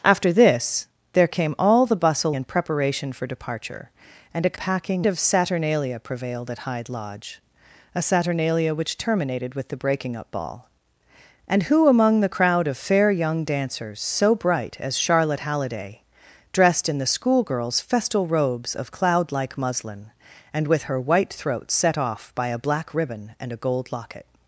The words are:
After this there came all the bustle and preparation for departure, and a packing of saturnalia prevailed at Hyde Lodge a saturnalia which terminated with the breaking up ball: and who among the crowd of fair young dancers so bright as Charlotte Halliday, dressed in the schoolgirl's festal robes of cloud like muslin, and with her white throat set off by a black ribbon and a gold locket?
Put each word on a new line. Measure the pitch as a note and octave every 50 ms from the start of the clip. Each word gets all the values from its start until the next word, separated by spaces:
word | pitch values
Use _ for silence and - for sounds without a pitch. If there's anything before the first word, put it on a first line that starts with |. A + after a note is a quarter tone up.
| -
After | G3 G3 - - F3+ E3+
this | G3+ A#3+ F#3 B2 A#2+ - - - - - _ _ _ _ _ -
there | F3+ F3
came | E3 - - E3 D3+ D#3 -
all | F3 G3+ A3 A#3+ C4
the | A3 A#3
bustle | E3+ F3 D#3+ D#3 - - D#3+ D3
and | C3 C3
preparation | - - F3+ E3+ - D#3+ D3 C#3 C#3 C3+ - D3 C#3
for | B2 - C3+
departure, | A#2+ B2+ _ - - A#2+ A2 - - - - - _ _ _ - - - - _ _ -
and | E3 E3
a | F3+ -
packing | - - F#3+ F#3+ F#3 - - F#3+ F3+ E3
of | G#3+ F#3 D#3+
saturnalia | - - - F#3 F3+ - F#3 E3+ D#3+ D#3 D#3 D3+ C#3+ B2+ B2 A2+
prevailed | _ - C3 A#2+ B2+ B2 B2 A#2+ B2 B2
at | A#2+ -
Hyde | - C3+ B2+ A#2+ A2+ -
Lodge | B2 A#2 G#2+ G#2 G2+ G#2+ - - - - _ _ _ _ _ _ - - _ _ _
a | F3+
saturnalia | E3 - G3 F3 E3+ F3 E3+ E3 D#3+ D#3+ D#3+ E3 D#3+ D#3+ D#3
which | D3+ D#3+ - - -
terminated | - A3+ A3 G3 D3+ C3+ B2+ B2+ B2 B2+ B2+
with | C#3 C3 -
the | C#3
breaking | B2+ - C#3 C#3 C3+ - C3 A#2+
up | A2+ - _
ball: | - G2 E2 C2 - A2+ - _ _ _ _ _ _ _ _ _ _ - - _ _ _ _ -
and | F#3+ G3+ E3+
who | - D4 D#4+ D#4+
among | D4 B3+ A#3 A3 A3 A3 A3
the | G#3 F#3 -
crowd | - F#3 F3+ F3 F3 E3+
of | D3+ B2+
fair | - - - G3 G3 G#3 G#3
young | G3+ E3+ E3 D#3 D#3+ D#3+ D#3
dancers | C#3+ D3 C#3 C3+ B2 - - A#2 A2 G#2 -
so | - - - - G#3 G#3 A#3
bright | G3+ - F3 F3 C#3+ A2+ - - -
as | - C3+ B2 -
Charlotte | - - E3+ E3 D#3+ D#3 D3 C3+ -
Halliday, | D3+ D3 D3 C#3 B2 A#2+ G#2 G2 G2 G#2 _ _ _ _ _ - - - _ _ _
dressed | - F#3+ F#3 F3+ E3+ - - -
in | D3+ C#3
the | C3
schoolgirl's | - - - - B3+ C4 B3+ G#3+ - C3 A#2+ A#2+ A#2+ A#2+ -
festal | - _ - A#3+ - - - G#3 F#3
robes | D#3+ E3 D#3+ D3 C3 B2 A#2+ B2 - -
of | - B2 -
cloud | - - F#3+ F3+ F3 F3 E3+ -
like | C#3 C3+ C3+ C3 -
muslin, | C#3 C3 B2+ B2 - - A2 G#2 G2+ G#2 A2 _ _ _ - - - _ _
and | - D3+ D#3
with | C#3+ D#3+ D3 -
her | - C3+ C3
white | B2 C#3 E3 F#3+ G3 -
throat | - - - D3 B2 A2 - -
set | - - - E3 D3+
off | D#3 C3+ A#2+ G#2+ - - - _
by | - B2 B2
a | A#2+ A#2
black | - C#3+ D3 D#3 D#3+ -
ribbon | - D#3 D#3+ B2+ A#2 G#2+ G2+ G#2+ A2 _
and | C3 B2
a | A#2 G#2+
gold | - C3 B2+ B2+ B2+ -
locket? | C3+ A#2+ A2 - - - - _ _ _ _